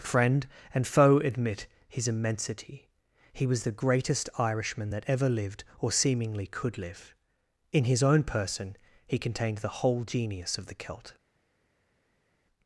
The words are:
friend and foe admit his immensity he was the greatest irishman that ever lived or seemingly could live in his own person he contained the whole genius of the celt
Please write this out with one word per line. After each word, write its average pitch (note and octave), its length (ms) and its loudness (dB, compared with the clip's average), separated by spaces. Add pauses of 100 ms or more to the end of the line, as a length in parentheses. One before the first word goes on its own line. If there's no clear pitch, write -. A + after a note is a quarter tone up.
friend C3 460 2 (260)
and B2 140 0
foe C#3 320 8
admit A#2 480 -2 (200)
his A#2 200 -4
immensity A2+ 840 -4 (440)
he C#3 120 -2
was B2 180 2
the A#2+ 80 0
greatest B2+ 640 0
irishman A2 580 -2
that G#2 160 -6
ever C3+ 240 2
lived G#2 340 -4 (140)
or A#2+ 140 0
seemingly A2+ 560 0
could - 280 -4
live F#2 380 -12 (560)
in C#3+ 140 2
his B2 180 2
own C#3+ 220 6
person G2 520 -4 (300)
he B2 120 -2
contained A2 400 -2
the - 260 -6
whole B2 180 2
genius G#2 560 -4
of F#2 80 -12
the F2 80 -14
celt - 380 -12 (1500)